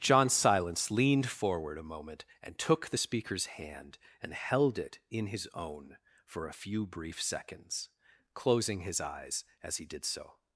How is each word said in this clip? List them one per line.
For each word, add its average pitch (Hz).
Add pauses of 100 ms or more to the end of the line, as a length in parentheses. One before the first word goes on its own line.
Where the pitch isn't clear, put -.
John 135
Silence 92
leaned 131
forward 82
a 80
moment 78 (160)
and -
took -
the 117
speaker's 110
hand 73 (240)
and 120
held 131
it - (100)
in 110
his 101
own 76 (260)
for 80
a 76
few 104
brief 82
seconds, - (420)
closing 113
his 90
eyes 71 (160)
as 80
he 80
did 71
so. - (180)